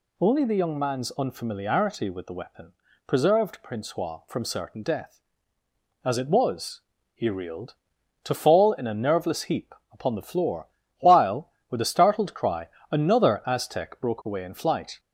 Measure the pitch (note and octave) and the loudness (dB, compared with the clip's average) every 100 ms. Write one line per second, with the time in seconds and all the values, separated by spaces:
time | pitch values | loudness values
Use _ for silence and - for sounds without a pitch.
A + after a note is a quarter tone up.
0 | _ _ F#3 C#4+ B3+ G3+ E3+ D3 C#3+ C3+ | _ _ 0 2 0 0 0 -2 -4 -4
1 | A#2+ - C3+ - A#2 G2+ G2+ C#3+ G#3 - | -6 -4 -6 -4 -6 -4 -2 0 0 -4
2 | G#2 F2+ - F2+ E2+ - E2+ _ _ _ | -6 -6 -10 -10 -12 -16 -20 _ _ _
3 | - C3+ D#3 A3 G#3 - - A#2 - - | -2 0 4 2 0 -6 -12 -10 -10 -8
4 | F2 D#2+ _ B2+ A2+ G2+ E2+ A2 G#2+ D3 | -8 -10 _ -8 -6 -6 -8 -8 -4 -4
5 | - _ _ _ _ _ _ _ _ _ | -6 _ _ _ _ _ _ _ _ _
6 | B2+ A#2+ C3 G3+ G#3+ F2+ - - _ _ | -4 -2 0 2 2 -4 -10 -14 _ _
7 | _ _ A#2 F#2+ F2 E2 A#2+ _ _ _ | _ _ -4 -4 -8 -10 -12 _ _ _
8 | _ _ - D3 D3+ E3+ G#3 G3 A#2+ G#2+ | _ _ -8 0 6 6 4 0 -4 -2
9 | B2+ E3+ E3+ D3+ - E3 - - _ - | 2 2 0 -4 -2 -4 -4 -20 _ -6
10 | C3 G#2+ - F3 D#3 E2+ - _ _ _ | -4 -4 -6 -4 -2 -4 -10 _ _ _
11 | F3 F3 G#2 A#2 - _ _ A#2 A2+ - | 8 8 8 -2 -8 _ _ -2 0 6
12 | F#3 G3+ F#3+ - G#2 E2 E2+ _ _ D3+ | 4 4 -4 -2 -2 -2 -8 _ _ 0
13 | D3+ A#3+ E3 G2+ - B2+ - G2 F2 - | 2 6 4 2 -2 -4 -4 -8 -8 -6
14 | B2 A2+ A2 G2+ F2+ F#2+ D#3+ B2+ - - | -4 -4 -6 -6 -8 -4 -2 -2 -6 -18
15 | _ | _